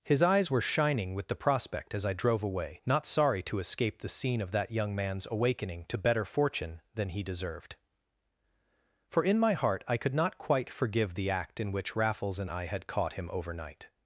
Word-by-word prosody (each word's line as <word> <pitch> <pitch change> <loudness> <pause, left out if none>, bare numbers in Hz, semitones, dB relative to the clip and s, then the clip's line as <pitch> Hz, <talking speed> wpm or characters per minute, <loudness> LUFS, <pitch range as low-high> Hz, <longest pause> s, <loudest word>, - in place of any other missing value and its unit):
His 145 +1 +4
eyes 190 0 +6
were 130 -3 +3
shining 130 -10 +2
with 100 +1 -6
the - - -2
prospect - - 0
as 105 0 +1
I 95 - +1
drove 110 +4 +1
away, 95 -3 -4
not 150 +3 +3
sorry 140 -13 +4
to 105 - -3
escape 105 +5 0
the - - -6
scene 125 -4 +1
of 95 - -5
that 105 0 -1
young 105 -2 -1
man's 95 -1 -1
awakening 110 -7 -1
to - - -2
better 110 +1 +2
fortune 95 - -1
than 105 -3 -2
he 100 +3 -5
deserved. 95 -1 -5 1.3
For 165 - +3
in 200 +4 +4
my 225 -1 +5
heart 95 - 0
I 120 - +2
could 140 +3 -2
not 165 +4 +1
quite 130 -2 +1
forgive 110 -6 0
the 100 +2 -2
act 95 +1 -3
in 105 -3 -3
which 100 -2 -4
Raffles 105 -3 0
and 95 -2 -4
I 90 +1 -5
had 85 - -6
caught - - -1
him 90 -3 -7
overnight. 85 -4 -8
105 Hz, 205 wpm, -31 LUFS, 95-125 Hz, 1.3 s, eyes